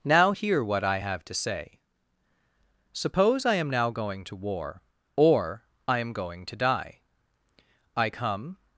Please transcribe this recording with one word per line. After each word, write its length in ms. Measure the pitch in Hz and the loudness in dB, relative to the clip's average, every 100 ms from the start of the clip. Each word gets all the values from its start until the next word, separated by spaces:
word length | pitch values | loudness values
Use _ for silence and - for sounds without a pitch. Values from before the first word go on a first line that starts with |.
Now 280 | 143 160 185 | 6 6 6
hear 340 | 196 208 170 | 2 0 0
what 180 | 107 101 | 2 0
I 180 | 98 98 | 0 -2
have 280 | 98 95 | -2 -6
to 80 | - | -6
say:" 460 | 95 117 90 76 _ _ _ _ _ _ _ _ _ _ _ _ | -6 -4 -6 -8 _ _ _ _ _ _ _ _ _ _ _ _
Suppose 540 | - 147 180 202 262 254 | -6 -2 4 4 4 0
I 80 | |
am 160 | 196 151 | 0 0
now 180 | 127 120 | 0 0
going 360 | 113 107 95 | -2 -6 -8
to 120 | 92 98 | -12 -8
war, 460 | 101 92 73 - _ _ _ - | -6 -4 -6 -10 _ _ _ 4
or 480 | 160 135 82 107 _ _ - | 6 6 0 -8 _ _ -2
I 120 | 123 | -2
am 120 | 117 | -2
going 320 | 113 90 87 | -6 -8 -8
to 100 | 90 | -14
die. 460 | 113 127 117 78 - _ _ _ _ _ _ _ _ _ - | -2 0 0 -4 -16 _ _ _ _ _ _ _ _ _ -2
I 140 | 113 | -2
come 500 | - 120 101 143 190 _ | 0 -4 -4 -8 -16 _